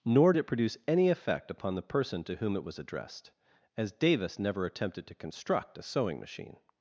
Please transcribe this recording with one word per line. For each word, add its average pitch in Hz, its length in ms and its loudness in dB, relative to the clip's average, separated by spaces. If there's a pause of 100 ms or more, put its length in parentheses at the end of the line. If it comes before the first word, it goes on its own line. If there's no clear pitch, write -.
Nor 143 320 8
it 156 120 0
produce 117 300 0 (100)
any 180 220 6
effect 92 400 -2
upon 95 260 -4
the 90 60 -2
person 110 420 -2
to 90 120 -6
whom 101 200 -2
it 82 80 -4
was 82 140 -10
addressed, - 540 -10 (440)
as 107 160 -2
Davis 135 460 0
never 98 260 0
attempted 90 420 -4
to - 80 -18
construct - 640 -6
a - 40 -14
sewing 92 380 -2
machine. - 380 -14 (240)